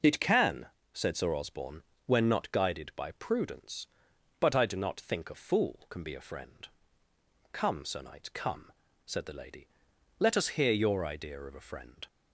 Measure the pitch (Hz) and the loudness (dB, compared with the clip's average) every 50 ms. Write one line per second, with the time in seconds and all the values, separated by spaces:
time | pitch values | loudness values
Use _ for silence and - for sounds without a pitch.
0 | - 151 - - - - 208 254 214 113 71 62 62 - _ _ _ _ _ - | 6 6 4 4 2 4 6 6 6 4 2 -2 -12 -16 _ _ _ _ _ -2
1 | - 95 80 - 92 85 78 73 73 - _ - 67 65 76 80 - _ _ _ | -2 0 0 2 0 0 0 0 -2 -6 _ -8 -8 -8 -10 -12 -16 _ _ _
2 | _ - 127 117 113 113 113 95 - - - 101 95 92 85 80 73 - _ - | _ 4 4 6 6 6 4 2 0 0 0 2 2 2 0 -2 -8 -10 _ -8
3 | 67 76 - _ - - 220 247 196 - 65 - _ - - - - _ _ _ | -8 -8 -8 _ -2 -2 0 0 0 -4 -6 -14 _ -12 -12 -12 -12 _ _ _
4 | _ _ _ _ _ _ _ _ - 151 131 135 120 101 101 95 98 92 - - | _ _ _ _ _ _ _ _ 2 4 4 4 2 2 2 -2 -2 -2 -4 -6
5 | - - - 85 82 - - - - - 180 220 - 76 - - - _ - 90 | -6 -6 -6 -6 -6 -10 -14 -16 -2 2 2 2 2 0 -2 -12 -18 _ -10 -8
6 | 82 78 69 64 - - - 69 64 60 - - - - _ _ _ _ _ _ | -8 -8 -10 -10 -10 -10 -10 -10 -10 -14 -16 -20 -20 -20 _ _ _ _ _ _
7 | _ _ _ _ _ _ _ _ _ _ - - - 196 107 73 - - - 71 | _ _ _ _ _ _ _ _ _ _ -4 0 0 0 0 -2 -6 -8 -8 -8
8 | 65 - - 71 - - _ - - - 80 - - - - _ _ _ _ _ | -10 -12 -16 -14 -16 -12 _ -4 -2 -2 -2 -4 -10 -20 -20 _ _ _ _ _
9 | _ - - 92 - - 73 69 65 67 - - - _ _ _ _ _ _ _ | _ -6 -6 -6 -6 -6 -10 -10 -12 -14 -16 -18 -20 _ _ _ _ _ _ _
10 | _ _ _ _ - 220 - - - - - - 143 123 110 104 110 107 101 95 | _ _ _ _ 2 4 4 2 0 0 0 2 4 4 4 4 4 2 2 2
11 | 85 76 76 73 - 76 71 69 69 69 67 65 - - - 67 62 60 60 - | 0 -4 -6 -8 -8 -10 -10 -10 -10 -12 -12 -14 -12 -12 -12 -12 -12 -16 -18 -18
12 | - - _ _ _ _ | -20 -20 _ _ _ _